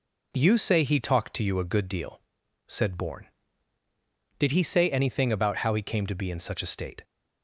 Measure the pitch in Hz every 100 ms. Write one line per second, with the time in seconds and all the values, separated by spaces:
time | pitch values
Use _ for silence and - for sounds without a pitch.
0 | _ _ _ 127 151 233 - 170 135 143
1 | - 127 - - 101 92 90 107 95 92
2 | 64 - _ _ _ _ _ - 104 90
3 | 87 69 - _ _ _ _ _ _ _
4 | _ _ _ _ 143 156 165 180 175 131
5 | 135 - 131 107 104 101 117 110 104 110
6 | 98 92 95 85 - - 90 - 78 -
7 | - _ _ _